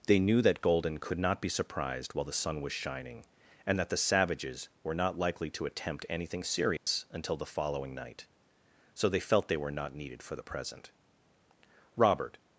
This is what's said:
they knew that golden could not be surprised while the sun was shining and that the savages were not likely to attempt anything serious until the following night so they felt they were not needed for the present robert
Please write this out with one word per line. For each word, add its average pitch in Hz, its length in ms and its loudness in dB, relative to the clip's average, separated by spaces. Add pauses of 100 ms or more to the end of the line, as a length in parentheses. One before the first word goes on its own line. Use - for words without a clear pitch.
they 101 120 8
knew 107 220 6
that 98 200 4
golden 82 360 4
could 85 220 -4
not 92 220 0
be 95 80 -2
surprised 65 640 -4
while 71 100 -2
the 71 80 -8
sun 78 280 -2
was 71 120 -6
shining 120 540 -10 (400)
and 98 100 2
that 90 120 0
the - 80 0
savages 85 720 2 (140)
were 80 120 -2
not 90 240 0
likely 87 320 -2
to - 140 -6
attempt 71 440 -6
anything 85 340 -6
serious - 680 -2
until 82 260 -4
the 73 80 -6
following 71 480 -4
night - 320 -14 (680)
so 104 140 2
they 92 100 2
felt - 280 2
they 78 140 0
were 73 80 -4
not 73 240 -6
needed 67 300 -12
for - 120 -8
the 65 80 -12
present - 500 -10 (1040)
robert 87 400 4 (200)